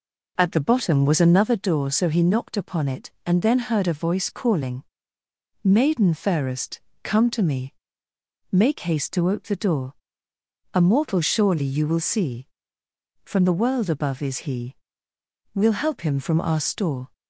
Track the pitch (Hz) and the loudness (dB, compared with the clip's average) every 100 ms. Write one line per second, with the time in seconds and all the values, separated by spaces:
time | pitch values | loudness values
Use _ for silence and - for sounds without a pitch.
0 | _ _ _ - 175 160 143 254 - 143 | _ _ _ -2 0 0 0 0 2 2
1 | 139 151 170 175 214 226 196 156 139 - | 4 4 6 6 4 0 0 0 0 -2
2 | 170 165 170 214 - - - 170 139 131 | 0 2 2 0 -2 -8 -4 -4 -4 -4
3 | - _ - 175 214 247 226 220 180 151 | -12 _ -2 0 2 0 0 -2 0 -2
4 | 165 185 - - 247 185 127 123 - _ | -2 -2 -4 -4 -2 0 -2 -8 -12 _
5 | _ _ _ _ _ _ 196 202 285 311 | _ _ _ _ _ _ 2 4 2 2
6 | 190 160 202 165 131 127 - - _ _ | 0 2 -2 -2 -2 -6 -10 -14 _ _
7 | - 208 233 233 175 131 131 _ _ _ | -2 0 0 0 0 0 -6 _ _ _
8 | _ _ _ _ _ 185 233 - 170 156 | _ _ _ _ _ 2 2 0 -2 -2
9 | - - 175 202 - 202 196 151 131 _ | -2 -2 0 -2 -4 -2 0 -2 -4 _
10 | _ _ _ _ _ _ _ 180 175 247 | _ _ _ _ _ _ _ 2 4 2
11 | 311 185 156 - 208 165 139 139 151 165 | 2 -2 0 0 0 0 -2 -2 0 -2
12 | - 226 151 120 - _ _ _ _ _ | -2 -2 -2 -4 -14 _ _ _ _ _
13 | _ _ - 196 180 170 240 262 170 147 | _ _ -4 0 2 2 0 0 -2 -2
14 | 143 135 139 131 - 127 120 _ _ _ | -4 -4 -6 -6 -6 -6 -8 _ _ _
15 | _ _ _ _ _ 196 220 202 311 254 | _ _ _ _ _ 0 0 0 -4 -2
16 | 160 139 - 160 165 156 - - 185 131 | -2 -2 0 -2 0 -2 -4 -4 -4 -4
17 | 131 _ | -10 _